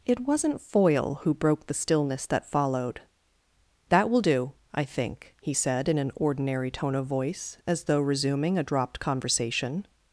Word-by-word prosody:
It 245 0 +2
wasn't 295 +3 +1
Foyle 155 - +3
who 155 - +3
broke 150 +1 +1
the 145 - -3
stillness 145 -4 +1
that - - -2
followed. 130 -4 -1 0.9
"That 190 +6 +6
will 245 +1 +4
do, 140 - +2 0.2
I 150 - 0
think," 145 +2 -6
he 150 - -4
said 135 0 +1
in 155 -2 +3
an 135 -2 -2
ordinary 135 -3 -1
tone 140 0 -3
of 135 -1 -2
voice, 135 +5 -4
as 170 -1 -1
though 150 -3 +3
resuming 140 +5 +1
a 165 - +1
dropped 135 -3 -2
conversation. 130 - -1
145 Hz, 165 wpm, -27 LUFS, 135-165 Hz, 0.9 s, That